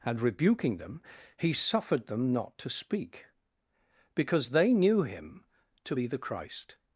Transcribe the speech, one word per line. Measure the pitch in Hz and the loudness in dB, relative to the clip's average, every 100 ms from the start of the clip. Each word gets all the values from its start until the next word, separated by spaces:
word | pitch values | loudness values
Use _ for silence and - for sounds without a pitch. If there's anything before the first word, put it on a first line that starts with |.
And | - 117 | -4 0
rebuking | 120 104 170 233 151 90 | 0 2 2 2 0 -4
them, | - 151 - - - _ | -10 -14 -18 -20 -20 _
he | 170 | -2
suffered | 156 - 226 - 147 - | -2 0 -2 0 -2 -2
them | 110 127 | -2 0
not | 123 104 - | 0 -4 -10
to | 127 | -10
speak, | - - 208 143 - - _ _ _ _ _ _ _ _ | -10 0 0 0 -10 -20 _ _ _ _ _ _ _ _
because | - 139 165 123 | -2 2 2 2
they | 147 208 | 4 4
knew | 233 185 220 | 6 6 4
him | 131 90 78 - _ _ _ _ | 0 -6 -14 -18 _ _ _ _
to | - | -6
be | 131 120 | -4 -2
the | 131 | -6
Christ. | - 98 76 - - - _ | -6 -8 -10 -14 -16 -20 _